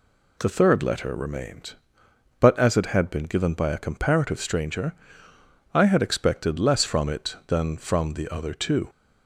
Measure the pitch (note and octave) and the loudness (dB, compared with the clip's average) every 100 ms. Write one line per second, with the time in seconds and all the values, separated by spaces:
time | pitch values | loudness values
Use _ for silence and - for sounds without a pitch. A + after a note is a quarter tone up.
0 | _ _ _ _ - - F#3 D3 A#1+ - | _ _ _ _ -4 2 4 4 0 -4
1 | C2+ A#1+ C#2+ C#2+ A#1 - - - _ _ | -6 -6 -6 -8 -10 -14 -18 -20 _ _
2 | _ _ _ _ A#2+ - B2 A2 F2+ G2+ | _ _ _ _ 4 6 2 2 2 0
3 | F2 D#2 D2+ F#2 F2+ D#2+ D#2+ D2+ - D#2+ | 0 -4 -4 0 0 0 -2 -2 -6 -4
4 | - D#3+ C#3+ - - E2+ D#2 F#2 C#3 - | 0 0 0 -4 -2 -4 -4 -4 -6 -8
5 | - - - _ _ _ _ - G3+ F#3 | -20 -20 -20 _ _ _ _ 2 4 4
6 | A2 - E2+ - E2 D2+ A#2 C3+ - E2 | 0 0 0 0 -2 0 2 2 0 0
7 | D2 D2+ - - - E2+ E2 D#2 - F2 | -2 -4 -8 -14 -2 -2 -2 -6 -2 0
8 | D#2+ D#2 D#2 E2 D#2+ D2 - D3 - _ | 0 -4 -8 -6 -8 -6 -2 -2 -2 _
9 | _ _ | _ _